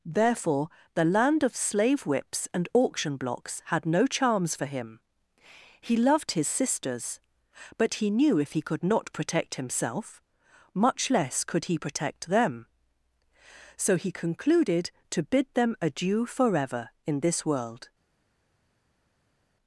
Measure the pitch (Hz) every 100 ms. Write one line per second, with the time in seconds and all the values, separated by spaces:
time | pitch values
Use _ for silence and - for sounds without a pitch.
0 | 165 156 226 233 - 139 156 - _ -
1 | 165 202 262 311 262 - - 202 226 285
2 | 170 135 - - - - 170 240 254 -
3 | 160 135 127 120 - - - 165 160 170
4 | 262 - 254 214 170 - 139 139 113 110
5 | _ _ _ _ - - - _ - 233
6 | 247 302 - 170 147 - 262 - 143 123
7 | - - _ _ _ - - - 226 -
8 | 208 214 302 175 143 160 - 156 175 226
9 | - - 156 170 - - 127 - 127 123
10 | - - _ _ _ - _ 185 240 -
11 | - 240 135 - - 170 - 165 151 -
12 | 143 - - 202 220 117 113 _ _ _
13 | _ _ _ _ - - - - - 180
14 | 190 - 170 165 - 339 294 170 175 _
15 | _ - 147 262 294 - 233 214 165 -
16 | 180 208 233 - 247 170 135 120 113 _
17 | - 143 165 170 156 139 117 113 - _
18 | _ _ _ _ _ _ _ _ _ _
19 | _ _ _ _ _ _